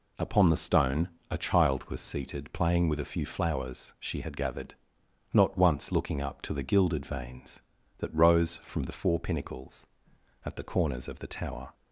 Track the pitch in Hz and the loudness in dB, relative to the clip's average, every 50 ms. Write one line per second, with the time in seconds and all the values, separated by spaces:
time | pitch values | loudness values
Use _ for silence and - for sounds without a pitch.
0 | _ _ _ - - - - 110 95 85 80 76 - - 92 82 69 65 67 76 | _ _ _ -6 -4 2 4 6 6 6 6 4 2 4 4 4 4 4 2 0
1 | 85 87 - _ _ _ 92 80 - - - 90 80 71 67 65 - - - 67 | -2 -2 -6 _ _ _ -6 -6 -4 2 4 4 4 4 2 -2 -4 -8 -6 -4
2 | - - - 76 65 - - 71 69 - - - 85 85 87 87 87 80 76 73 | -4 -4 -4 -4 -6 -4 -6 -8 -8 -8 -4 -2 0 2 2 2 2 2 0 -2
3 | 71 - - 87 76 - - - 87 85 78 67 65 64 64 - - - _ _ | -4 -6 -4 -4 -4 -4 -4 -2 -2 0 0 -2 -4 -6 -8 -10 -12 -12 _ _
4 | - - - 71 69 80 71 69 69 65 64 69 67 - - _ _ _ _ _ | -10 -6 -6 -6 -6 -6 -6 -4 -4 -4 -4 -6 -10 -10 -14 _ _ _ _ _
5 | _ _ _ _ _ _ - 110 98 - - 90 90 87 76 73 - - 92 82 | _ _ _ _ _ _ 4 4 4 4 4 4 4 4 4 2 -2 0 -2 -2
6 | - - 80 71 69 69 - _ - - 76 69 67 - 101 98 95 87 80 71 | 0 0 -4 -2 -4 -4 -6 _ -8 -6 -4 -4 -2 2 2 4 4 4 0 -2
7 | 67 - 71 65 62 62 64 64 _ - - - _ _ _ _ _ _ _ _ | -4 -6 -6 -6 -6 -8 -12 -12 _ -14 -16 -16 _ _ _ _ _ _ _ _
8 | - 82 - 78 82 85 85 85 85 80 - - - - - - 69 - - - | -8 -4 4 6 6 8 8 6 4 0 -2 -8 -10 -6 -4 -4 -4 -4 -6 -2
9 | - 92 85 80 - - 87 71 69 - 67 65 67 69 - - - _ _ _ | 0 0 0 0 -2 -2 -2 -2 -4 -6 -10 -12 -12 -14 -16 -20 -20 _ _ _
10 | _ _ _ _ _ _ _ _ _ - - - - - - 95 85 76 65 62 | _ _ _ _ _ _ _ _ _ -10 -8 -8 -10 -2 0 0 2 2 0 -4
11 | 64 - 65 - - - - - 87 71 62 60 67 - _ _ _ _ | -6 -8 -8 -8 -8 -10 -6 -6 -6 -6 -6 -8 -10 -12 _ _ _ _